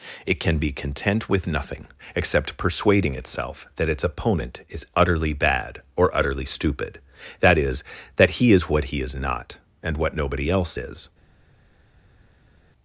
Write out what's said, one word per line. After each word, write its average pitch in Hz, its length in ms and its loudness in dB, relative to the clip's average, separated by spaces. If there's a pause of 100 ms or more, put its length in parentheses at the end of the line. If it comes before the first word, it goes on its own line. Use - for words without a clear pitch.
(240)
It 98 140 -2
can 82 180 2
be 73 140 0
content 98 580 -2
with 92 180 2
nothing - 400 -6 (280)
except - 420 0
persuading 95 580 2
itself - 600 -4
that 80 140 0
its - 140 0
opponent 87 680 -2
is - 160 -8 (100)
utterly 82 380 2
bad 67 480 -2 (140)
or 90 200 2
utterly 69 300 0
stupid - 540 -4 (400)
that 87 180 8
is, 73 260 -2 (320)
that 92 160 6
he 120 200 4
is 92 180 6
what 76 160 2
he 71 160 -6
is 64 140 -6
not 65 420 -6 (260)
and 76 140 -4
what 78 180 -2
nobody 71 340 -4
else 90 280 0
is. - 340 -10 (1800)